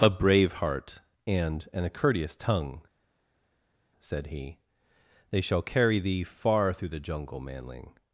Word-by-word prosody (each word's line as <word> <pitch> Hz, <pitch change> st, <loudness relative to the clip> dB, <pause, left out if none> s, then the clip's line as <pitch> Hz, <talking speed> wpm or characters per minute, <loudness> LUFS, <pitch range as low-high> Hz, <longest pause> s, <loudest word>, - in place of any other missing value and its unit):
'A 110 Hz, -, +11 dB
brave 95 Hz, -1 st, +5 dB
heart -, -, -4 dB, 0.3 s
and 80 Hz, -4 st, -1 dB
and 90 Hz, -2 st, -3 dB
a -, -, -2 dB
courteous -, -, +1 dB
tongue, 70 Hz, -3 st, -2 dB, 1.2 s
said 75 Hz, 0 st, -6 dB
he, 70 Hz, -2 st, -10 dB, 0.7 s
they 100 Hz, -, +1 dB
shall 90 Hz, -1 st, 0 dB
carry 115 Hz, -3 st, +3 dB
thee 95 Hz, -1 st, -1 dB
far 105 Hz, +1 st, +2 dB
through 90 Hz, 0 st, -7 dB
the 80 Hz, -1 st, -8 dB
jungle, 75 Hz, -2 st, -8 dB
manling.' 65 Hz, -1 st, -13 dB
90 Hz, 140 wpm, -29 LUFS, 75-95 Hz, 1.2 s, A